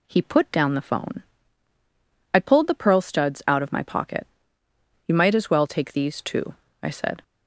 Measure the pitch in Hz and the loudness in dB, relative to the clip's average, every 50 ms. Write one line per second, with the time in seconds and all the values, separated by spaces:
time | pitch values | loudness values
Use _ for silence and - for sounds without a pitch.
0 | _ _ - 147 - _ - 302 359 _ - 170 147 139 139 139 - - 120 117 | _ _ -2 -2 -2 _ 2 2 2 _ 0 0 0 0 0 -4 -4 -4 -6 -4
1 | - - - - _ _ _ _ _ _ _ _ _ _ _ _ _ _ _ _ | -4 -8 -12 -14 _ _ _ _ _ _ _ _ _ _ _ _ _ _ _ _
2 | _ _ _ _ _ _ - 190 - - 269 294 311 339 330 _ - 214 190 190 | _ _ _ _ _ _ 0 0 4 6 4 4 4 0 -4 _ 2 4 4 4
3 | 180 - - 160 143 143 139 - - - 143 139 139 139 - - - - - - | 2 -2 -2 -2 -2 -2 -4 -4 -2 0 0 0 -2 -4 -4 -6 -6 -4 -6 -6
4 | - - - - - _ _ _ _ _ _ _ _ _ _ _ _ _ _ _ | -6 -4 -8 -10 -10 _ _ _ _ _ _ _ _ _ _ _ _ _ _ _
5 | _ - 165 170 170 196 208 220 208 - 170 151 151 - - 160 143 - - 147 | _ 0 2 2 4 2 2 0 0 2 2 2 2 0 -2 -6 -6 -4 -4 -4
6 | 139 147 - - _ - - 117 - - - _ _ _ _ _ - - - - | -4 -4 -6 -8 _ -6 -6 -6 -6 -6 -14 _ _ _ _ _ -10 -10 -8 -4
7 | - - - - _ _ _ _ _ | -6 -6 -6 -8 _ _ _ _ _